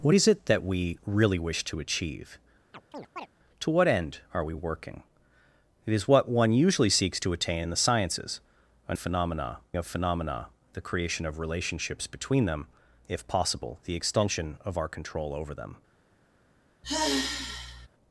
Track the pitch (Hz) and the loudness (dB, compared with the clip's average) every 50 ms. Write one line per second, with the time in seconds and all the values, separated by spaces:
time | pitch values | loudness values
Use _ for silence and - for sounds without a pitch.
0 | - 143 190 196 - 220 208 - _ - 107 95 - 90 95 92 90 85 82 - | 6 6 6 8 8 6 4 4 _ 2 2 2 2 0 0 0 0 -2 -2 -4
1 | _ 107 101 104 110 104 95 87 82 82 80 - - - - 80 73 - - - | _ 0 4 4 6 6 4 2 0 -2 -4 -4 -6 -6 -6 -6 -4 -4 -4 -4
2 | 92 80 67 50 - - - - _ _ _ _ _ _ - - _ _ - 277 | -4 -4 -6 -8 -12 -16 -20 -20 _ _ _ _ _ _ -20 -20 _ _ -16 -16
3 | 147 _ _ 349 - _ _ _ _ _ _ _ - 160 156 175 180 170 123 92 | -16 _ _ -14 -14 _ _ _ _ _ _ _ -2 2 4 4 6 6 4 2
4 | 85 73 - - - _ - 92 78 78 82 76 82 82 78 - - - 50 50 | 0 -2 -8 -12 -18 _ -4 -4 -2 -2 -4 -4 -4 -4 -4 -4 -8 -14 -14 -14
5 | - _ _ _ _ _ _ _ _ _ _ _ _ _ _ _ _ 110 110 107 | -18 _ _ _ _ _ _ _ _ _ _ _ _ _ _ _ _ 0 0 0
6 | - - 139 131 - 113 123 117 113 110 113 123 156 196 185 - 131 101 - - | 6 6 6 6 6 4 4 4 6 6 6 6 6 4 4 4 4 4 4 2
7 | 98 87 - - - 98 87 82 - - 85 82 82 85 85 - - 127 120 113 | 2 0 -2 -2 -2 -2 -2 0 -2 -2 -2 -2 -2 -2 -2 0 2 2 4 2
8 | 98 85 - - - - - - _ _ _ _ _ _ _ _ _ - - - | 2 0 -2 -6 -8 -10 -12 -12 _ _ _ _ _ _ _ _ _ -6 -6 -4
9 | - 87 87 90 87 85 82 78 69 58 57 - _ _ - 87 85 - - 87 | -2 -2 0 0 0 0 -2 -4 -6 -6 -8 -12 _ _ -6 -6 -6 -4 -4 -2
10 | 90 87 87 85 82 76 67 57 58 - _ _ _ _ - 90 - - - 90 | 0 0 0 0 -2 -4 -4 -6 -8 -12 _ _ _ _ -14 -12 -8 -4 -4 -2
11 | 87 85 - - 85 78 76 78 82 80 78 90 87 - 85 80 - - 90 - | -2 -2 -4 -4 -4 -6 -6 -6 -6 -4 -4 -4 -4 -4 -4 -6 -6 -8 -6 -8
12 | - - - - - - 135 135 117 87 78 76 - - _ _ _ _ _ _ | -8 -12 -10 -12 -4 0 2 2 4 2 0 -4 -6 -12 _ _ _ _ _ _
13 | _ - 90 - - - - 95 87 - - - - 58 - - _ - 87 85 | _ -6 -6 -6 -4 -2 0 0 0 0 -2 -6 -8 -10 -10 -10 _ -6 -6 -4
14 | - - - 113 104 98 - 90 82 78 73 - - 101 87 85 78 76 - - | -4 0 2 2 2 2 0 -4 -4 -6 -8 -8 -8 -6 -4 -4 -4 -4 -6 -10
15 | 78 - - 82 76 73 71 73 78 73 71 - 55 50 - - _ _ _ _ | -12 -8 -6 -6 -6 -4 -6 -6 -6 -8 -10 -12 -12 -14 -16 -20 _ _ _ _
16 | _ _ _ _ _ _ _ _ _ _ _ _ _ _ _ _ - - 294 320 | _ _ _ _ _ _ _ _ _ _ _ _ _ _ _ _ -8 -4 -2 0
17 | 311 285 277 269 - - - - - - - - - - - - - - _ _ | 2 2 2 0 0 -2 -6 -6 -8 -8 -10 -12 -12 -14 -16 -18 -20 -20 _ _
18 | _ _ | _ _